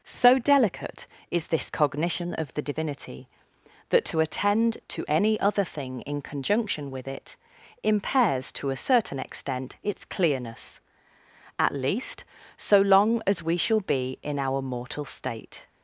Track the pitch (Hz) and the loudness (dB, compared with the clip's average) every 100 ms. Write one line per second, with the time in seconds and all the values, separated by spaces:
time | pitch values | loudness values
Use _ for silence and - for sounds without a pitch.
0 | - - 247 262 285 277 214 - - - | -4 4 6 6 4 4 4 0 -10 -10
1 | - - _ 170 - 170 - - 147 147 | -16 -18 _ -4 0 -2 -2 2 2 2
2 | 175 - 175 - 143 - 139 143 160 139 | -2 -2 -4 -4 -4 -4 -4 -4 -4 -6
3 | - 127 131 _ _ _ _ - _ 185 | -10 -12 -14 _ _ _ _ -20 _ 2
4 | - 160 160 - 202 214 233 - - - | 2 0 0 2 2 2 2 -2 -8 -6
5 | - 156 214 214 202 208 185 - 131 127 | 0 2 2 2 2 0 -2 -4 -6 -6
6 | 135 147 - 147 135 220 220 - 143 131 | -4 -4 -4 -6 0 0 0 -6 -6 -8
7 | 127 135 - - _ - - - 214 214 | -8 -10 -12 -16 _ -20 -20 -4 0 0
8 | - 277 202 131 135 - 139 135 - 254 | 2 2 2 2 -2 -2 -2 -2 2 2
9 | - 135 - - - 127 131 - 202 - | 2 -4 -6 -6 -4 -4 -6 -6 -6 -4
10 | - - 170 131 123 113 - - _ _ | -6 0 2 2 -4 -4 -6 -6 _ _
11 | _ _ _ - - - 156 143 131 208 | _ _ _ -20 -14 -2 0 0 -2 -2
12 | - - - - - - - 202 196 196 | -4 -6 -10 -20 -20 -12 4 4 8 6
13 | 214 233 - 202 160 175 - 220 190 135 | 6 2 0 0 0 0 2 0 2 -2
14 | 127 131 147 143 135 135 135 123 123 - | -2 -6 -4 -2 0 -2 -2 -4 -4 -6
15 | 143 - 135 113 - - - _ | -6 -6 -6 -6 -10 -14 -14 _